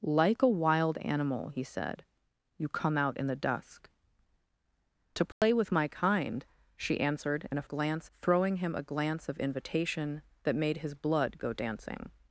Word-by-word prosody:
"Like 160 - +4
a 260 - +8
wild 160 -5 +4
animal," 145 -3 -1
he 130 -4 -4
said, - - -6 0.5
"you 155 - -2
come 155 +1 0
out 140 -2 +2
in 135 - -2
the 130 - 0
dusk" - - -4 1.3
"To - - +2
play 220 +1 +3
with 225 -5 +2
my 155 -4 +4
kind," 180 +1 +1 0.3
she - - -1
answered 145 +1 0
in 140 - -1
a 145 - -6
glance, 150 +2 -2
throwing 185 +2 +3
him 175 -2 -2
a - - -3
glance 150 +2 -2
of 140 - -5
invitation 150 +2 -2 0.2
that - - +2
made 155 0 +1
his 155 -2 -6
blood 150 0 0
go 115 - -3
dancing. 110 -1 -6
155 Hz, 165 wpm, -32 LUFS, 145-165 Hz, 1.3 s, a